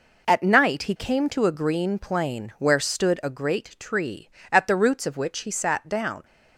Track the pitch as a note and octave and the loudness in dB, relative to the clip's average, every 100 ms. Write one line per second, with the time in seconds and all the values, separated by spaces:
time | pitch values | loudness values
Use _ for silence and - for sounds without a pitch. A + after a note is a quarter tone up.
0 | _ _ - F3 F#3 A#3 C4 C#3+ - F#3+ | _ _ 2 2 6 4 4 -2 -6 -6
1 | - C4 C#4+ - G#3 D3+ D#3 E3 F3+ G3+ | -2 -2 0 2 0 2 -2 0 -2 -4
2 | - F3+ D3+ A#2+ A2 - C#3+ C#3+ - - | -2 -2 -2 -4 -10 -2 2 2 2 0
3 | F#3 F3 C#3+ C3 C#3+ F#3+ - - - G#3+ | 0 0 -4 -4 -4 -4 -6 -20 -6 -4
4 | D3 G2 - - - F#3 - F#3+ A3+ C4+ | -4 -8 -14 -20 2 2 4 2 2 2
5 | D#3 C3+ C#3+ - A3 - F3+ D#3 D#3 G#3 | -6 -4 -6 -6 -8 -4 -2 -4 -4 -6
6 | G#3 F#2+ - _ _ | -6 -10 -16 _ _